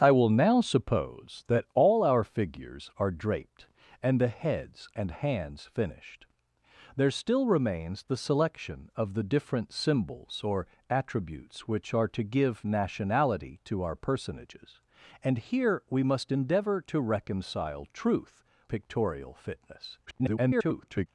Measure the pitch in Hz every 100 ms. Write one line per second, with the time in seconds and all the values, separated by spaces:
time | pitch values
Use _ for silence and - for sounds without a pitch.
0 | 143 131 117 110 180 247 - 131 - 107
1 | 65 60 - - - 120 - - 170 226
2 | 170 127 104 - 92 67 64 67 - -
3 | 101 82 107 92 - _ - _ - -
4 | 127 127 123 - 160 98 - - - -
5 | 98 78 147 117 76 76 - - 95 -
6 | - - - _ _ _ _ - - -
7 | 135 - - 254 254 170 120 87 82 98
8 | - 131 - 143 160 - - 71 71 -
9 | 104 101 101 143 - 123 104 - - 117
10 | 95 - - - 104 98 87 _ _ 131
11 | - 117 80 76 - - - 107 - 117
12 | 110 - 104 131 135 110 104 104 98 -
13 | 98 123 147 95 67 - - 101 90 -
14 | - 135 - 120 120 - - - _ _
15 | - - 131 123 - 254 247 175 _ 131
16 | 131 131 - 139 131 185 208 196 - 156
17 | 117 104 - 98 92 107 78 73 71 -
18 | 233 214 - _ _ _ _ 110 _ 120
19 | 104 71 65 - - - _ - - -
20 | - - 123 110 127 247 160 - - -
21 | 92